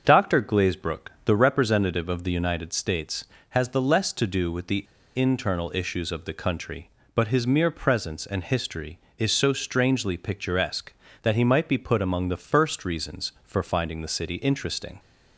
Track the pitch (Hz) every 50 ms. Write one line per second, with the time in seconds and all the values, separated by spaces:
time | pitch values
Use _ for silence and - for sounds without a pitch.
0 | _ - 147 160 202 - - 143 101 - 107 101 98 92 87 90 - 82 78 -
1 | _ - - _ - - 107 101 123 139 - 147 127 107 110 104 101 92 82 90
2 | 82 87 90 87 87 92 87 87 85 87 87 82 82 80 - - - - 92 82
3 | 78 - - - - _ - - _ _ - 131 127 123 - 135 131 135 156 190
4 | 190 - - - 123 95 92 95 87 85 82 87 90 - 101 101 - _ _ _
5 | _ _ _ 127 131 131 131 123 - 104 92 87 85 80 - 92 90 - - 87
6 | 85 - 87 78 - - - - - 98 87 82 - - 76 78 80 _ _ _
7 | _ _ _ 117 113 104 127 127 117 123 135 151 165 165 151 - - 143 127 110
8 | - 82 78 80 - - 98 95 87 - 131 123 - - - 82 76 78 80 _
9 | _ _ _ - 113 104 - - - 139 131 - - - - 127 123 131 131 120
10 | - 101 90 85 - - 95 - - - 90 92 87 78 - - - - _ _
11 | _ - - _ - 113 107 117 120 120 127 147 165 - 143 120 - - 120 104
12 | 98 92 92 90 92 90 90 - - - - 151 156 151 - - - 92 85 78
13 | 76 73 69 78 - - _ _ _ _ - 98 90 - - 85 82 80 82 80
14 | 78 78 - - 85 82 87 87 - 139 139 - - 82 - - - - - -
15 | _ _ _ _ _ _ _